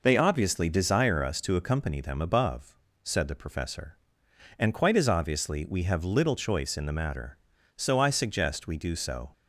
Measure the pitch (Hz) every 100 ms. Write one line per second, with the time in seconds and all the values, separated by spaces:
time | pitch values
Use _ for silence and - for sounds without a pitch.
0 | 127 120 170 160 95 - 85 95 90 101
1 | 127 80 67 78 - 92 - 131 98 71
2 | 67 67 82 117 120 64 - _ _ _
3 | - - 73 - - - 65 - 71 -
4 | _ _ _ _ - - 220 - 175 226
5 | 131 85 73 76 - 76 78 92 87 87
6 | 90 113 160 120 - 90 67 - 73 76
7 | 78 64 60 - _ _ _ - - 131
8 | 139 139 117 98 78 73 - 80 87 82
9 | - 62 60 _